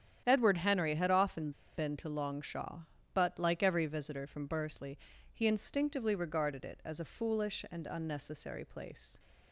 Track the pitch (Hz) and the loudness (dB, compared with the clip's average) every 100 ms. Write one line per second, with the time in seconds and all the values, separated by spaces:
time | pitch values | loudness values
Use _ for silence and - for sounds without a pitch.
0 | - - - 254 226 180 190 196 160 151 | -20 -4 4 6 8 6 4 4 2 2
1 | 185 185 196 - 151 143 - - 151 147 | 4 6 4 0 -6 -6 -10 -4 -2 -2
2 | 156 151 143 143 - 139 135 165 165 - | -4 -2 -2 -4 -6 -6 -6 -10 -14 -20
3 | _ - 180 - 170 170 196 170 156 151 | _ 2 2 2 0 4 2 2 0 -2
4 | 143 139 139 147 143 160 151 - 139 139 | -4 -6 -6 -6 -4 -2 -4 -6 -10 -12
5 | - - - - 220 214 - 277 294 277 | -16 -20 -20 0 2 2 0 0 0 0
6 | 220 196 165 160 147 139 - - - 156 | 0 0 0 0 0 -2 -10 -10 -8 -6
7 | 165 - 226 220 208 - - 170 156 165 | -8 -4 0 0 -2 -4 -6 -8 -6 -4
8 | 160 147 - 156 - - - 147 156 - | -4 -4 -6 -8 -8 -8 -10 -10 -10 -10
9 | - - - - - | -14 -14 -20 -20 -20